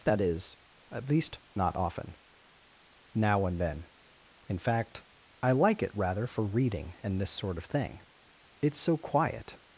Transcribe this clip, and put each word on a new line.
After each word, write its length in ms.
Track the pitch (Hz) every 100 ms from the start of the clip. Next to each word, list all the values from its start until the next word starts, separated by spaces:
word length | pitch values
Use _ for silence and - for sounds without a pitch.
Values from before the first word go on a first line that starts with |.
That 180 | - 107
is 360 | 92 82 - - - - -
At 180 | 123 127
least 280 | 156 - - -
not 220 | 104 90
often. 400 | - 87 - - - - - - - - - - - -
Now 320 | 110 107 101
and 160 | 95 87
then. 240 | 87 73 - - - - - - -
In 100 | 95
fact, 460 | - 117 110 - - - - -
I 80 | 127
like 320 | 131 196 214
it 80 | -
rather 320 | 101 92 95
for 180 | 120 -
reading 520 | 104 110 131 73 - -
and 180 | 104 95
this 80 | 98
sort 300 | - 98 85
of 60 |
thing. 360 | - 143 123 - - - - - - -
It's 180 | 151 147
so 180 | - 160
quiet." 600 | - 143 160 113 - - -